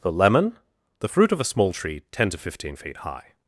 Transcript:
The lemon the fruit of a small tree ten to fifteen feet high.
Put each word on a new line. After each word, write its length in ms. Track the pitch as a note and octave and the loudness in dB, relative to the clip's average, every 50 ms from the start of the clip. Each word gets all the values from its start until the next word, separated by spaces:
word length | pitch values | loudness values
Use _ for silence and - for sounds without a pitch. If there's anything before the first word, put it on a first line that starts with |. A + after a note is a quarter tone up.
The 100 | - F#2 | -2 -2
lemon 420 | D#2+ F2 F#2+ G2+ A2+ D3 G3 A3+ - _ _ _ _ _ _ _ _ _ | 2 4 4 6 6 4 2 0 -4 _ _ _ _ _ _ _ _ _
the 80 | - | -8
fruit 240 | G#2+ - F3+ G#3+ G#3+ | -2 4 4 4 4
of 80 | G3+ D#3 | 4 -2
a 40 | B2 | -4
small 300 | - - A#2 G2+ F#2+ | -4 0 0 0 0
tree 320 | F2 - - E2 D#2 D2 _ _ | 0 -6 -8 -8 -8 -10 _ _
ten 180 | - - A#2 G2 | -2 -2 -2 -2
to 80 | E2+ D#2+ | -2 -6
fifteen 380 | - F2 - - - D2+ C#2+ | -10 -12 -10 -8 -10 -10 -10
feet 220 | - - C#2+ C2+ - | -10 -12 -14 -12 -10
high. 340 | - E2 C2+ B1+ - _ _ _ _ | -10 -10 -12 -12 -16 _ _ _ _